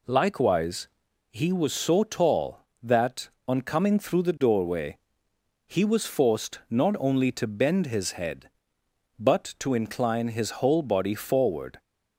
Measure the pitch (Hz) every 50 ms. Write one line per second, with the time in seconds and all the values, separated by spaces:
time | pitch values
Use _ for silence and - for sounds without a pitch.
0 | _ - 123 131 160 202 - - 127 104 92 82 82 85 90 - - _ _ _
1 | _ _ _ _ _ _ - 107 143 175 185 180 156 127 - - - - 165 190
2 | 214 214 - - 175 156 120 85 71 67 - - _ _ _ _ - 113 123 113
3 | 120 127 _ - - - _ _ _ - 127 131 127 - - 160 190 208 208 202
4 | - - 170 180 180 175 170 147 135 120 107 98 90 85 87 82 76 73 - _
5 | _ _ _ _ _ _ _ _ _ _ _ _ _ _ - 165 202 208 226 214
6 | - - - - 139 117 110 110 - - - - _ _ 113 120 147 196 208 -
7 | 135 135 135 131 131 127 - - 127 110 104 101 131 143 180 196 175 131 117 104
8 | 90 - - - 87 80 71 65 - - _ _ _ _ _ _ _ _ _ _
9 | _ _ _ - 107 127 151 196 - - - _ - 139 127 117 110 104 - -
10 | 127 117 113 117 117 117 110 117 110 101 - - - 131 156 165 151 117 101 95
11 | 95 98 107 - - - 135 131 131 110 82 73 65 64 - - _ _ _ _
12 | _ _ _